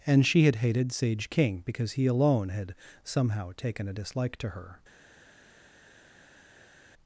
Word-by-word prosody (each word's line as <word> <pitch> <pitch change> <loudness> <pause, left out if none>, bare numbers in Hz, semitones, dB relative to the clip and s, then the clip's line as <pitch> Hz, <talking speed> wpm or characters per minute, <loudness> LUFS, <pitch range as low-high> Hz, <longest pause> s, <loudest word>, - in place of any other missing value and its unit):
And 135 -2 +6
she 160 +3 +6
had 145 -6 +5
hated 125 +2 0
Sage 115 -4 -2
King 120 - +1
because 115 -3 -4
he 135 -1 0
alone 130 -5 +3
had 100 0 -8 0.3
somehow 105 -9 -2
taken 110 0 -6
a 100 - -8
dislike 105 +6 -5
to 115 - -7
her. 90 0 -16
115 Hz, 135 wpm, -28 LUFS, 100-130 Hz, 0.3 s, And